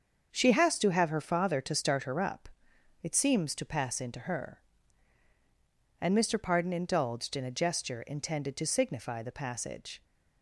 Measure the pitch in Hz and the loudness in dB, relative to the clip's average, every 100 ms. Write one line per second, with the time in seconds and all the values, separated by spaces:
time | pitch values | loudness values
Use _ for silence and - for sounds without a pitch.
0 | _ _ _ - 254 233 339 - 208 180 | _ _ _ 4 6 6 4 4 2 4
1 | 165 156 - 175 190 143 - 156 - 139 | 4 2 0 0 2 -2 -2 -2 0 0
2 | 131 139 190 - - - _ _ _ _ | 0 -2 -2 -4 -14 -20 _ _ _ _
3 | 160 - 277 247 151 - - 156 131 - | -2 2 4 2 0 -4 -4 -2 -2 -4
4 | 123 123 180 165 - - _ _ _ _ | -6 -8 -6 -6 -6 -14 _ _ _ _
5 | _ _ _ _ _ _ _ _ _ _ | _ _ _ _ _ _ _ _ _ _
6 | 170 208 226 220 - 175 175 175 175 175 | 2 4 4 0 2 2 2 -2 0 2
7 | 127 117 - 139 127 127 170 165 - 117 | 2 -2 -6 -6 -4 0 0 0 -6 -8
8 | - 143 - 151 143 - 156 - 254 123 | -6 -6 -4 -4 -4 -4 0 2 0 -2
9 | - 117 117 - 135 113 - 58 - - | -6 -6 -6 -6 -6 -6 -8 -10 -12 -16
10 | _ _ _ _ | _ _ _ _